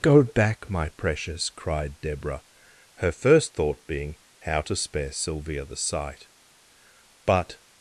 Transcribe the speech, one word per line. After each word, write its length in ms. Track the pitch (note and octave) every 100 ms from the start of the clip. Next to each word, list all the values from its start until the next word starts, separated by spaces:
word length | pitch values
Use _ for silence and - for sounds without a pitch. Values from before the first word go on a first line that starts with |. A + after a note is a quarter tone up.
go 220 | D#3+ D3
back, 440 | B2 - G#2+ A2 -
my 220 | F2+ D#2
precious!" 600 | - F#2 D2+ - D#2 -
cried 500 | - - D2+ D2 C#2+
Deborah, 420 | D#2 C#2+ D2 C#2 - _ - - _
her 160 | - F2+
first 440 | - B2+ D3 -
thought 320 | - D2+ C#2 -
being 300 | D2 D2 D#2 _ _
how 200 | - D#2
to 160 | -
spare 360 | F#2+ - D#2 C#2
Sylvia 540 | - - D#2 D2+ C#2+
the 120 | C2+ -
sight. 500 | - D#2 D2 C#2+ - _ _ _ _ _ - _ _ _
But 320 | - F#2 F2+ - _ _